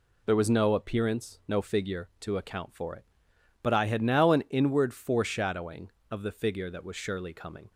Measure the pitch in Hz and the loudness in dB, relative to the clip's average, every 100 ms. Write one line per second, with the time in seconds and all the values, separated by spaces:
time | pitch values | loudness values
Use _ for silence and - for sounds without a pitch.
0 | _ _ - 107 107 113 107 104 - 117 | _ _ 2 2 4 4 4 2 0 0
1 | 113 113 - - - 104 - 107 95 90 | 0 -2 -6 -16 -2 -2 0 -2 0 -8
2 | 90 _ - 101 - 95 87 - 85 85 | -10 _ -4 -4 -4 -8 -10 -10 -10 -10
3 | _ _ _ _ _ _ 120 110 107 113 | _ _ _ _ _ _ 0 2 2 0
4 | 117 135 165 151 - 131 143 139 131 - | 2 4 6 4 2 0 2 2 0 -2
5 | - 120 104 - 98 87 85 - 95 _ | -2 0 0 -2 -4 -4 -10 -12 -16 _
6 | _ 104 101 - 113 95 92 85 87 90 | _ -8 -8 -2 -4 -2 -8 -10 -12 -10
7 | - 95 90 82 85 - - | -6 -6 -8 -12 -14 -14 -18